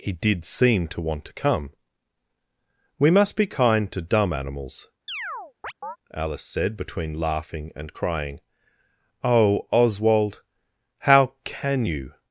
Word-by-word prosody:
He 100 - -5
did 90 0 0
seem 110 -5 +5
to 85 - -7
want 80 -2 -5
to - - -17
come. 70 -1 -2 1.3
We 145 +3 +5
must 200 +3 +4
be 215 - +2
kind 110 - +1
to 95 - -4
dumb 100 +2 +1
animals.' 70 -2 -7 1.3
Alice - - -5
said, 105 - -1
between 80 -5 -7
laughing 80 0 -5
and 75 +1 -11
crying 75 -5 -5 0.8
'Oh, 115 -5 +3
Oswald, 110 -2 +2 0.6
how 135 -1 +6
can 140 -4 -2
you! 70 - -4
100 Hz, 120 wpm, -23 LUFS, 80-115 Hz, 1.3 s, how